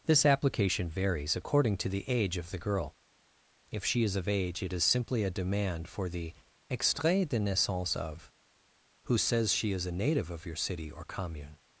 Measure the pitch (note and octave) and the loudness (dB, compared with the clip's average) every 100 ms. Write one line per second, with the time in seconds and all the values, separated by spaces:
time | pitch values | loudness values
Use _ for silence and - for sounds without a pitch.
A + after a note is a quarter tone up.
0 | - D3+ D3+ C#3 C#3 - G2 - F2 E2+ | 4 6 6 6 2 2 2 2 -2 0
1 | G2 E2 D2 - - C#3+ B2+ G2 G2 G2 | 0 0 0 -4 2 4 4 2 0 -2
2 | - B2 G2 F2 E2 F#2 G#2 G2 - - | 0 0 2 -2 -4 -6 0 0 -2 -8
3 | _ _ _ _ _ _ _ G#2+ - B2 | _ _ _ _ _ _ _ -4 0 2
4 | A2 F#2+ F#2 G2+ F2+ E2+ F#2 F2+ - B2+ | 2 2 0 0 0 -2 -4 0 2 2
5 | A#2+ A#2+ G2 F#2 F#2 G2+ G2 E2 E2 - | 0 0 0 0 0 0 0 -2 -6 -4
6 | F#2 F2 E2 - _ _ _ B2+ - - | -4 -4 -6 -10 _ _ _ -2 -2 0
7 | D#3+ F#3+ F3 A#2 G2+ F#2+ - F#2 F2+ F2 | 2 2 2 0 2 0 0 -2 -2 -4
8 | E2 D#2 - _ _ _ _ _ _ _ | -6 -8 -14 _ _ _ _ _ _ _
9 | - A#2 - A#2 A2 - G#2+ F#2+ F2+ F2 | -2 0 2 0 0 0 0 -2 -2 0
10 | A#2 D#3 D#2+ E2 E2+ D#2 - E2+ D#2 D2 | 0 0 -2 -6 -6 -6 -4 -4 -6 -10
11 | E2 - F2 D2+ C#2+ D2+ _ _ | -10 -6 -4 -6 -10 -14 _ _